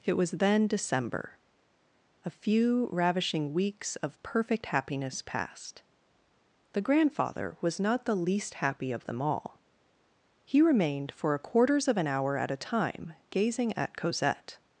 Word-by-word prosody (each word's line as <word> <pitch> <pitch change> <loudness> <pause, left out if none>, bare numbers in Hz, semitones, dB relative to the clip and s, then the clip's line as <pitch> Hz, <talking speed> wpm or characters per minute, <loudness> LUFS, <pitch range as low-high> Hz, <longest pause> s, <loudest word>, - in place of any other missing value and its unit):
It 190 - +1
was 180 -2 +1
then 210 +2 +4
December. 130 - -2 0.9
A - - -5
few 235 +3 +2
ravishing 175 -4 +1
weeks 200 +4 -2
of 150 -3 -7
perfect 225 0 -1
happiness 135 -1 -2
passed. - - -7 0.9
The 205 - 0
grandfather 290 +6 +1
was 170 0 -1
not 235 +5 +1
the 230 -3 +1
least 185 +3 -1
happy 135 -2 -2
of 115 - -6
them 120 - -5
all. 150 +1 -3 0.8
He 280 - +5
remained 160 - +3
for 155 -3 -1
a 145 - -2
quarters 260 - +3
of 255 - +3
an 170 -4 +1
hour 135 0 0
at 135 - -2
a 135 - -3
time 185 - -3 0.2
gazing 225 +3 0
at - - -4
Cosette. - - -2
185 Hz, 145 wpm, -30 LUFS, 145-225 Hz, 0.9 s, He